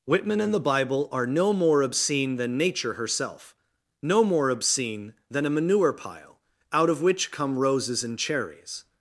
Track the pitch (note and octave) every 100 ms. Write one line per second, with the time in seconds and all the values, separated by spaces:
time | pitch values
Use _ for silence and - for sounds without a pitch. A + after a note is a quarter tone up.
0 | - F3 G#3 G#3+ G#3+ G#3 C#3+ C3+ B2+ C#3
1 | C#3+ C3 B2 D3 G3 G3 E3 D3 C3+ -
2 | - C#3+ C3+ B2+ A#2+ B2+ F3+ F#3 A#2 G#2
3 | A2+ - B2+ D2 - _ _ _ _ _
4 | D3 G#3 G#3+ E3 C3+ A#2+ - - A#2+ G#2
5 | G#2 _ _ C3+ D3 D3+ E3 G#3 D#3+ A2
6 | G2 E2 C#2+ - _ _ _ D3+ E3 D3
7 | F3 F#3 - - C#3 C3 C3+ C3+ A#2+ A#2+
8 | A#2+ A2+ - D3 F#2+ D2 - - _ _